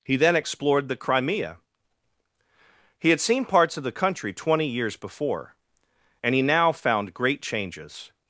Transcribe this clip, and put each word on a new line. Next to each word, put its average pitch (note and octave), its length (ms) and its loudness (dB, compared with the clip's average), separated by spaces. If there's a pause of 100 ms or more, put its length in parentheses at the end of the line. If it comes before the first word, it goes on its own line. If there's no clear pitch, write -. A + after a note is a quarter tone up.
He C3+ 120 0
then D#3+ 200 4
explored C#3+ 520 0
the B2+ 80 -4
Crimea. B2+ 640 -2 (1400)
He D#3+ 120 2
had E3 120 4
seen B3 240 2
parts E3+ 320 2
of D3+ 60 -8
the C3 80 -4
country F3 420 -4
twenty D#3 340 0
years A#2+ 300 -4
before, G2 600 -6 (640)
and A#2+ 140 0
he C3 60 2
now D#3+ 300 2
found G#2 420 0
great C3 280 -2
changes. F2 720 -8 (180)